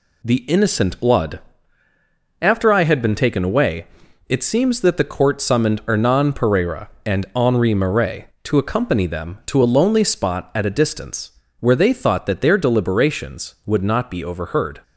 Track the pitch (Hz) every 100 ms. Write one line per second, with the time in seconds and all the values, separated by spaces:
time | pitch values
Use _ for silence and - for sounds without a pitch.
0 | _ _ 117 127 - 175 208 - 95 -
1 | 120 117 78 - - _ _ _ _ _
2 | _ _ _ _ 175 220 226 202 160 143
3 | 113 104 127 101 90 120 117 82 - -
4 | - _ _ 120 - 226 262 240 180 170
5 | - - 139 139 - 120 110 107 - 107
6 | 120 131 147 139 113 101 87 76 - -
7 | - 98 92 123 123 123 120 104 95 107
8 | 104 - - _ - 147 - 220 240 117
9 | 90 80 82 98 - 139 120 127 185 220
10 | 208 - 95 90 - 110 104 107 151 -
11 | 67 - - _ _ _ 120 127 202 -
12 | 123 90 - 92 139 196 139 113 90 95
13 | 151 - 69 64 - _ - 104 98 117
14 | 123 90 80 87 85 151 85 71 _